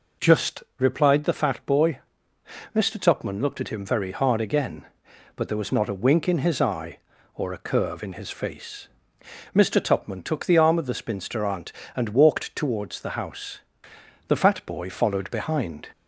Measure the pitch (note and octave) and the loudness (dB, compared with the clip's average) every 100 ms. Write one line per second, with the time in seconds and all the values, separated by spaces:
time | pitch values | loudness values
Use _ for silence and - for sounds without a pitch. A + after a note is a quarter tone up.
0 | _ _ - D#3+ - - - _ B2+ - | _ _ 4 4 4 -8 -20 _ 0 4
1 | D3 D3 D3 - C#3+ - - C#3 E3 C3 | 4 4 0 0 -2 -2 0 2 2 -2
2 | _ _ _ _ - - - A3 - - | _ _ _ _ -20 -20 -4 -2 -2 2
3 | - D3+ G#2+ G2 C3+ - B2+ G#2+ G2+ A#2 | 2 2 -2 -2 -4 -4 -6 -6 -2 -2
4 | F#2+ - C3+ A2+ G#2+ D3 A#2 D2+ - _ | -2 0 0 2 0 -2 -2 -8 -16 _
5 | _ - - - - G#2+ G2+ B2 G#2+ F#2+ | _ -20 -20 -8 -4 -2 0 0 0 0
6 | A#2+ D#3+ E3 E3+ D#3+ D3+ B2 E2+ E2 - | 2 2 2 0 0 0 0 0 -8 -14
7 | _ _ _ - F#2 F2+ - B2 F2+ E2 | _ _ _ -6 -6 -6 -2 0 0 -4
8 | G2+ F#2 G2 - G2 D#2 - - - _ | -8 -10 -12 -8 -8 -8 -14 -16 -18 _
9 | _ _ - - - - - - - C3+ | _ _ -20 -20 0 2 4 2 2 0
10 | - F#2+ - D#3 - E3+ D#3+ E3+ C3 A#2 | 0 -8 -6 -4 2 4 6 2 -2 -4
11 | - G2+ - A2+ G#2 F#2 F2 - - - | -4 -6 -4 -4 -2 -4 -8 -16 -10 -4
12 | A2+ A2 D3+ - - - D3 A2 G2+ - | 0 6 6 4 -8 -4 -2 -2 -6 -8
13 | G#2 A#2+ G2+ - - - _ _ - - | -6 -6 -6 -8 -12 -14 _ _ -20 -20
14 | - _ _ C3 G3 - - E2+ F#2 - | -20 _ _ 4 4 2 -8 -6 -6 0
15 | A2 G2 F#2 A2 - D#3 F2+ D2+ - _ | 0 0 -4 -6 -2 -2 -2 -6 -14 _